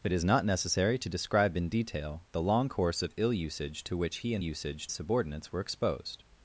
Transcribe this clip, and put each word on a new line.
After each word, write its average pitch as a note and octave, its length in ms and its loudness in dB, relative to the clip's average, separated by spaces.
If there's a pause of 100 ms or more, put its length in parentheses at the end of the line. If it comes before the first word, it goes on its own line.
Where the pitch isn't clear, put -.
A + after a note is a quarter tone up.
It G2 80 2
is E2+ 140 2
not G2+ 200 4
necessary G2 520 2
to - 120 -4
describe F#2+ 460 2
in F2 140 0
detail D#2 640 -4
the E2 100 0
long A2+ 280 4
course F2 340 0
of E2+ 140 -4
ill A#2 160 2
usage D#2 500 -4
to F2+ 140 -4
which E2+ 200 0
he A#2+ 160 -2
and G2 100 0
usage D2+ 540 -4
subordinates E2 640 -2
were F2+ 80 -2
exposed. - 640 -4 (180)